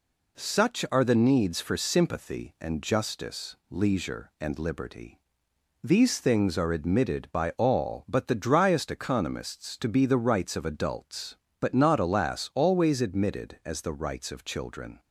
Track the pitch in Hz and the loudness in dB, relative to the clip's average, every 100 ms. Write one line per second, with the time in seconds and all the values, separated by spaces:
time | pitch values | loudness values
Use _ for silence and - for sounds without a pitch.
0 | _ _ _ - - - 233 - - 131 | _ _ _ -12 -2 2 0 0 0 2
1 | 123 117 120 135 95 85 - 92 - 180 | 4 6 6 4 2 -2 -4 -4 0 2
2 | 175 - - 62 60 _ 82 78 - 107 | 2 -2 -8 -10 -10 _ -6 -4 0 -2
3 | - - 57 - - - _ 87 104 95 | -2 -8 -10 -10 -14 -16 _ 0 0 0
4 | - 57 58 _ 76 69 80 71 62 58 | -4 -10 -12 _ -6 -4 -4 -6 -10 -12
5 | 57 _ _ _ _ _ _ _ 117 202 | -18 _ _ _ _ _ _ _ 2 4
6 | 247 - 131 110 98 90 85 82 80 104 | 4 2 2 4 2 2 0 0 2 2
7 | 127 71 - 87 85 - 120 104 67 57 | 2 -2 -4 -2 -2 0 2 2 -2 -8
8 | - 127 - 117 117 151 196 165 - - | -4 -4 0 -4 2 4 4 2 -2 -8
9 | - 127 76 62 - - - - 120 117 | -2 0 0 -4 -10 -12 -14 -6 0 2
10 | 131 127 117 107 85 - 78 76 85 60 | 4 2 2 0 0 -4 -4 -2 -4 -4
11 | _ - - - _ _ - - 151 147 | _ -12 -12 -16 _ _ 0 4 4 4
12 | 87 101 76 62 - 123 170 185 165 131 | 2 2 0 -4 -6 0 2 4 2 2
13 | 113 92 101 65 55 - - 80 87 71 | 0 0 0 -2 -10 -12 -10 -6 -6 -6
14 | 73 65 - 65 - 80 62 - 60 58 | -6 -6 -10 -10 -8 -8 -8 -10 -14 -16
15 | _ | _